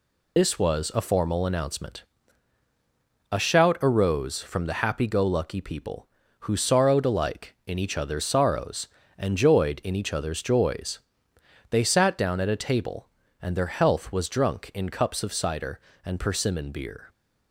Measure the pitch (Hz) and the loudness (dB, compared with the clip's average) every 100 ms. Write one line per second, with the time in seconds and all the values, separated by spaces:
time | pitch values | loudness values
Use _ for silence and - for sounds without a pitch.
0 | _ _ _ 170 180 - 90 78 78 113 | _ _ _ -6 -4 0 0 0 -2 -4
1 | - 92 82 85 92 87 76 - - - | 0 0 2 0 -2 -2 -4 -8 -12 -14
2 | _ _ _ _ _ _ _ _ _ _ | _ _ _ _ _ _ _ _ _ _
3 | _ _ _ 101 - 165 175 170 135 113 | _ _ _ -2 4 6 6 4 4 6
4 | 95 76 67 - - 95 82 - 110 - | 4 2 -2 -8 -6 -4 -2 -2 -2 0
5 | 117 104 98 87 80 98 - 76 - - | 0 2 2 0 -2 -8 -8 -10 -8 -12
6 | _ _ _ _ - 104 - 127 135 139 | _ _ _ _ -4 -2 4 4 6 4
7 | 131 98 73 - - _ - 90 98 - | 2 0 -2 -4 -18 _ -6 -4 -4 -4
8 | 71 76 - 135 135 65 62 - - _ | -4 -4 0 2 2 0 -6 -12 -14 _
9 | _ - 98 95 139 143 78 76 95 95 | _ -6 -4 4 6 6 4 -2 -4 -4
10 | 104 76 78 80 - 123 85 - - - | -2 -4 -4 -6 0 2 2 -2 -8 -12
11 | _ _ _ _ _ _ _ 113 117 180 | _ _ _ _ _ _ _ 0 2 4
12 | 190 - 95 92 95 107 - 123 - - | 2 2 -2 0 0 -2 0 -2 -2 -10
13 | _ _ _ _ 92 90 90 - 160 90 | _ _ _ _ -4 -2 -2 2 4 4
14 | - 95 85 131 123 - - 101 95 - | -2 -4 -2 0 0 -2 -10 -6 -6 -2
15 | 120 - 107 - 90 78 67 - _ _ | -2 -2 -6 -2 -2 -2 -6 -10 _ _
16 | 92 92 104 92 107 85 71 71 62 - | -8 -4 -2 0 -2 -2 -6 -8 -10 -12
17 | - _ _ _ _ | -20 _ _ _ _